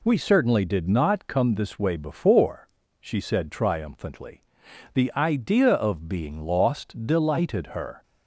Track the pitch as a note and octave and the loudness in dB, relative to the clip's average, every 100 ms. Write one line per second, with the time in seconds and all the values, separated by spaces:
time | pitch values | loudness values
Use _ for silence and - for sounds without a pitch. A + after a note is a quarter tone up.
0 | A3+ A3 - G3 A#2+ A2+ F2+ G2 E2+ A2 | 2 0 4 4 4 2 2 0 2 2
1 | D#3+ G#3 - C3+ B2 G#2+ G#2 - G2+ E2 | 2 0 -2 0 0 0 -4 -2 -2 -2
2 | D2+ - F#3 A#3 B2 - - _ _ _ | -8 0 4 4 4 -2 -20 _ _ _
3 | - G#2+ - G2+ D#2 - G#2+ E2 D2+ C#2+ | -6 -6 -2 -4 -4 -2 -2 -2 -6 -10
4 | - - - - _ _ - - - C3+ | -12 -12 -18 -18 _ _ -20 -20 -4 -2
5 | B2+ C#3+ D#3+ D3 A2 A3+ C4 F3 G#2+ E2+ | 0 0 -2 -2 0 2 4 2 0 -2
6 | D#2+ F2+ D2+ D2+ D#2 F2+ G#2+ D3+ - A#2 | -6 -6 -6 -8 -2 2 2 0 -12 -10
7 | A2+ E3 D#3 D3+ F3 G2+ D2+ F2 C2 - | -2 0 0 0 -2 -4 -6 -8 -8 -12
8 | _ _ | _ _